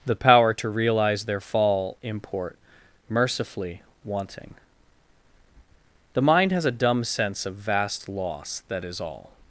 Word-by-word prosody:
The 115 - 0
power 120 -1 +8
to 115 - -4
realize 110 -2 +1
their 105 -3 -3
fall 100 -2 0
import 100 -5 -7 0.5
mercifully 105 -6 -2 0.2
wanting. 100 -2 -8 1.6
The 125 - +1
mind 165 +7 +5
has 180 -3 0
a - - +3
dumb 120 0 +1
sense 100 -2 -2
of 95 -1 -7
vast 100 -1 -2
loss 90 -6 -7
that 95 -1 -5
is 90 -1 -8
all. - - -10
105 Hz, 135 wpm, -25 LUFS, 100-120 Hz, 1.6 s, power